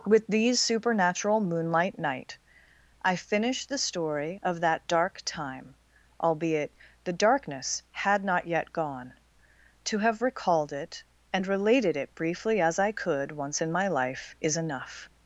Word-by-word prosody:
With 220 +1 +5
these 230 +4 +4
supernatural 215 -3 +3
moonlight 170 -1 0
night - - -4 0.6
I 185 -1 +4
finish 220 +8 -1
the 280 - -4
story 160 - -2
of 180 -2 -2
that 165 -2 +1
dark 170 +2 +1
time, 130 -3 -7 0.4
albeit 160 -2 0 0.3
the 180 - -3
darkness 175 - +1
had 200 0 +2
not 180 -3 +1
yet 160 -2 -2
gone; 135 -6 -5 0.7
to 220 - -1
have 230 +1 +1
recalled 170 - +1
it 145 +4 -9 0.3
and 190 0 0
related 195 - +3
it 140 - -5
briefly 180 +6 -1
as 165 +1 +3
I 200 +2 +3
could 140 -8 -2
once 145 +1 -3
in 165 -1 -1
my 180 +3 +1
life 130 -7 -2
is 160 0 +1
enough. 155 -6 -6
175 Hz, 145 wpm, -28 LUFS, 160-205 Hz, 0.7 s, With